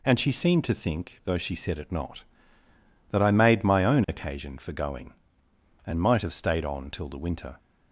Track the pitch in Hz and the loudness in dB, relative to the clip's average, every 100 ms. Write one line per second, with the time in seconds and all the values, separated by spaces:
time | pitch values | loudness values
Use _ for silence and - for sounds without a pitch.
0 | - 123 143 - 175 175 - 104 - 78 | 2 2 2 2 2 2 2 -2 -2 -4
1 | - - - 90 - 87 - 73 73 85 | -8 -10 -4 -4 -2 -6 -6 -6 -6 -6
2 | 65 - - _ _ _ _ _ _ _ | -6 -12 -20 _ _ _ _ _ _ _
3 | _ 101 104 104 113 113 98 98 95 143 | _ 2 4 6 6 6 4 4 4 4
4 | 101 - 76 71 71 67 - 73 73 65 | 2 -2 -6 -8 -10 -10 -10 -6 -4 -6
5 | - _ _ _ _ _ _ _ - 85 | -12 _ _ _ _ _ _ _ -6 -2
6 | 98 117 92 - - 82 73 69 69 - | 2 2 0 -4 -2 -2 -4 -8 -10 -10
7 | 76 69 82 82 64 - _ _ _ | -10 -8 -6 -6 -8 -16 _ _ _